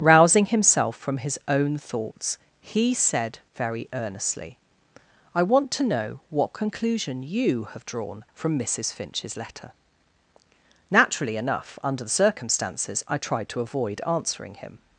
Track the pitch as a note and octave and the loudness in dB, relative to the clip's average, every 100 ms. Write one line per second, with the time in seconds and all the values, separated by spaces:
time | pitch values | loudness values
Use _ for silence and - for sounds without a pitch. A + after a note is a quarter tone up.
0 | D3+ D#3+ E3+ G#3+ G3+ A3+ G3+ - A2+ - | 10 10 10 8 4 4 4 4 0 -2
1 | - C3+ C#3 - - C#3 C#3+ D3 - A#2+ | -4 -4 -4 -6 0 2 2 0 -4 -4
2 | A2 - - - _ _ - G#3+ A#3+ B3 | -4 -6 -8 -8 _ _ -4 0 2 2
3 | - C#3 A2+ - _ - A#2+ A2+ - B2+ | 0 0 -2 -8 _ -4 -4 -2 -6 -6
4 | A2 G2 - - E2 - _ _ _ - | -6 -4 -6 -6 -10 -16 _ _ _ -20
5 | _ _ _ F3 F3+ C4 C#4 - C4 B2+ | _ _ _ 0 4 2 2 -2 0 0
6 | G#2+ B2 _ D3 A#2 - G#3+ - A#3 A3+ | -2 -8 _ -2 -2 -2 -4 -2 -2 -2
7 | - B2+ C3+ G#3 B3+ B2 - - - A#2 | -4 -6 -4 0 0 0 -4 -12 -8 -8
8 | G2+ G#2 - - D#3+ D3+ A2+ - A2+ - | -8 -10 -16 -4 -2 0 -2 -4 -6 -8
9 | F2+ - G#2+ - A2+ - - - _ _ | -8 -8 -8 -10 -10 -12 -18 -20 _ _
10 | _ _ _ _ _ _ _ _ _ G3 | _ _ _ _ _ _ _ _ _ 4
11 | - - B2+ A2 B2+ F#2+ - - C#3 C3+ | 4 0 -2 -2 -2 -2 -6 -6 -4 -4
12 | A2+ - G3+ - A#2 - G2+ F2 - G2+ | -4 2 2 2 -4 -2 -2 -6 -6 -8
13 | - D3 - B2 G#2 B2+ A#2 C#3 A2+ G2+ | -4 -6 -2 -4 -4 -6 -4 -4 -4 -4
14 | - E3+ - - G2 - - - _ | -2 -2 -4 -8 -12 -14 -16 -16 _